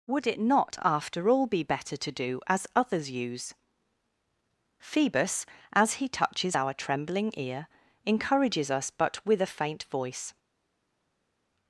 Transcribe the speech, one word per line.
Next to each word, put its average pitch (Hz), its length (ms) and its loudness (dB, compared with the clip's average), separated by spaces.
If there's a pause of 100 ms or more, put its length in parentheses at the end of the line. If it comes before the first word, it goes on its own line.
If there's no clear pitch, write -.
Would 269 180 -2
it - 140 0
not 233 420 2
after 170 480 2
all 269 160 6
be 196 180 0
better 143 320 -2
to 143 160 -6
do 127 360 -4
as 185 280 0
others 170 360 2
use? 123 420 -6 (1300)
Phoebus 202 680 0 (280)
as 214 200 4
he 269 140 -4
touches - 500 0
our 135 180 2
trembling 175 640 -2
ear 135 320 -8 (380)
encourages 214 680 2
us 135 200 -2
but - 340 -2
with 208 160 4
a - 60 2
faint 156 380 -4
voice. 127 480 -6 (1400)